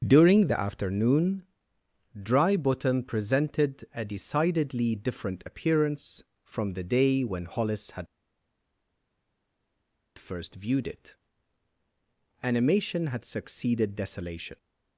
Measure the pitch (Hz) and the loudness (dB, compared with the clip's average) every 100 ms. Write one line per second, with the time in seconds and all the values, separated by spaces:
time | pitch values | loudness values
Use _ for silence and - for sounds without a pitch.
0 | 101 139 170 208 170 - 101 - 95 98 | 8 8 8 6 4 0 -2 -2 -2 2
1 | 113 143 180 196 - _ _ _ _ _ | 4 4 2 -2 -10 _ _ _ _ _
2 | _ 104 98 131 175 202 135 131 131 127 | _ -12 0 2 4 2 0 0 0 0
3 | 127 110 104 135 151 - 143 135 - 120 | -2 -4 0 0 0 0 0 -2 -12 -8
4 | 107 101 - 147 170 165 139 123 117 110 | -6 -6 -4 0 0 0 -2 0 0 0
5 | 123 - 101 92 - - 165 160 151 147 | -4 -4 -6 -6 -10 -4 0 2 2 -2
6 | - - - _ _ - 101 92 90 123 | -8 -14 -18 _ _ -4 -4 -4 0 2
7 | 135 135 123 90 87 - 110 107 - - | 4 2 -2 -4 -6 -4 -2 -2 -6 -10
8 | 85 _ _ _ _ _ _ _ _ _ | -14 _ _ _ _ _ _ _ _ _
9 | _ _ _ _ _ _ _ _ _ _ | _ _ _ _ _ _ _ _ _ _
10 | _ - - 90 - 92 104 135 120 - | _ -20 -10 -8 -8 -10 -2 -2 -2 -12
11 | - _ _ _ _ _ _ _ _ _ | -18 _ _ _ _ _ _ _ _ _
12 | _ _ _ _ 127 120 127 202 - 175 | _ _ _ _ -2 2 4 2 0 -4
13 | 160 123 - 110 - - 123 117 107 104 | -4 -6 -6 -8 -6 -4 -2 0 -2 -2
14 | 95 - 87 85 - - _ _ _ | -6 -6 -8 -8 -12 -16 _ _ _